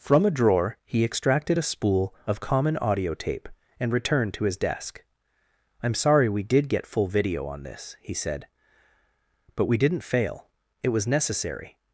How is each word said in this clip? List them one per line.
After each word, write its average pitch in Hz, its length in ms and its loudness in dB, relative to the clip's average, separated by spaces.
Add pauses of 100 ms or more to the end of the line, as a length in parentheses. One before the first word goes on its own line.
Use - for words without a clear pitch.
From 156 240 4
a 208 60 4
drawer 107 520 4
he 113 220 0
extracted 147 540 0
a 165 40 0
spool 95 520 0 (120)
of 101 140 -2
common 147 380 0
audio 95 360 -2
tape, - 360 -6 (280)
and 120 140 -2
returned 120 420 0
to 107 120 -4
his 92 100 0
desk. - 480 -6 (800)
"I'm 117 100 0
sorry 147 360 4
we 104 120 -2
did 131 280 2
get - 160 -2
full 104 200 0
video 90 400 0
on 71 180 -10
this," - 360 -14
he - 140 -10
said, 71 340 -6 (1080)
"but 104 100 2
we 120 100 2
didn't 143 240 2
fail - 480 -4 (340)
it 131 60 -2
was 110 180 0
necessary." 113 720 -4 (180)